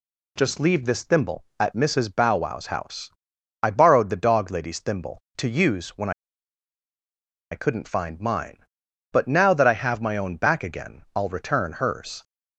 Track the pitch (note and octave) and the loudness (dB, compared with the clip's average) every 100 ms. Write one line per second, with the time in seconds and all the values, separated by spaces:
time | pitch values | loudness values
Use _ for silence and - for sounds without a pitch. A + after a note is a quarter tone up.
0 | _ _ _ - C3+ - D#3 F3 A#2+ A#2 | _ _ _ -2 -2 2 0 2 0 -2
1 | - E3+ A#2 D#2+ _ _ G#2 G#2+ D3 C#3+ | 2 2 2 -6 _ _ -2 0 0 0
2 | A2 - A#2 G2 D#2 B1+ - D#2+ - - | -2 0 2 2 -2 -8 -8 -8 -8 -16
3 | - _ _ _ _ _ A2 G2 E3 C3+ | -18 _ _ _ _ _ -2 6 8 8
4 | G2+ G2 A#2 A2+ F#2+ F2+ E2 E2 - G2 | 4 0 2 2 0 -6 -6 -6 -6 -6
5 | B1+ - _ - B2+ A#2+ F3+ F#2+ - - | -8 -14 _ -6 -4 0 0 0 -8 -8
6 | G2+ F2+ _ _ _ _ _ _ _ _ | -6 -6 _ _ _ _ _ _ _ _
7 | _ _ _ _ _ E2+ - A2+ - G2+ | _ _ _ _ _ -4 -4 -4 -4 -4
8 | E2 E2 A2 G2 D2 - _ _ _ _ | -4 -6 -4 -4 -6 -16 _ _ _ _
9 | _ B2+ - D#3 G3 D#3+ B2 A2 B2+ A#2 | _ 0 2 4 4 6 4 4 -2 -2
10 | A2+ G#2 F#2+ F2 - D#3+ F2+ - - A1+ | -2 -2 -4 0 0 0 -4 -10 -14 -18
11 | _ - G2 F2+ - C#3 F2 - B2+ - | _ -4 -4 -6 -2 -2 -2 -2 -4 -4
12 | - - _ _ _ | -12 -16 _ _ _